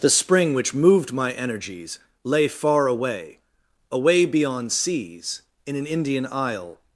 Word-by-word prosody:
The 145 - +4
spring 175 -2 +4
which 125 - -1
moved 170 +1 +4
my 130 -1 -2
energies 100 -9 -8 0.2
lay 150 +3 +2
far 150 0 +1
away 125 0 -4 0.5
away 170 +7 +4
beyond 130 -8 -2
seas, 85 - -3 0.2
in 140 - -6
an 140 0 -5
Indian 145 -4 -2
isle. 120 -11 -6
135 Hz, 140 wpm, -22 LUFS, 125-150 Hz, 0.5 s, The